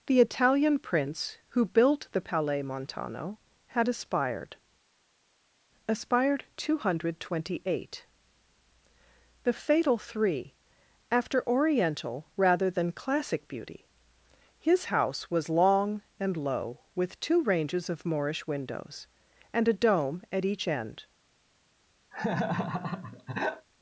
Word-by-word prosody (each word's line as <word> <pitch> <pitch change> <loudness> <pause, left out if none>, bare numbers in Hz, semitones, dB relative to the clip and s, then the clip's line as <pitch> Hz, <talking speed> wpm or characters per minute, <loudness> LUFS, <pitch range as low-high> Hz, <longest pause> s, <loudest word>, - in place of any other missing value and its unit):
The 260 -2 +5
Italian 270 +5 +5
prince 150 - -2
who 240 -1 +3
built 260 +7 +4
the 190 - 0
Palais 150 -5 -1
Montano 135 +8 -7 0.3
had 235 -2 +1
aspired 245 -1 -2 1.3
aspired 250 +5 +2
two 310 0 0
hundred 170 - -1
twenty 175 +2 -5
eight 485 - -4 1.4
The 245 - +3
Fatal 295 -2 +3
Three. 215 -3 -2 0.6
after 245 +1 +2
Oriental 190 - +1
rather 190 -1 +4
than 175 -1 0
classic 280 - -2
beauty. - - -12 0.7
His 355 +3 +3
house - - 0
was 165 -2 0
long 195 +5 +4 0.2
and 195 -2 -1
low, 135 -5 -3 0.2
with 180 0 -2
two 335 +2 +3
ranges 180 - 0
of 170 0 -6
Moorish 150 -1 -2
windows, 140 -4 -7 0.5
and 230 0 +2
a 230 - +6
dome 180 - +2
at 190 0 0
each 195 -1 -1
end. 130 - -4
190 Hz, 105 wpm, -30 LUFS, 165-245 Hz, 1.4 s, a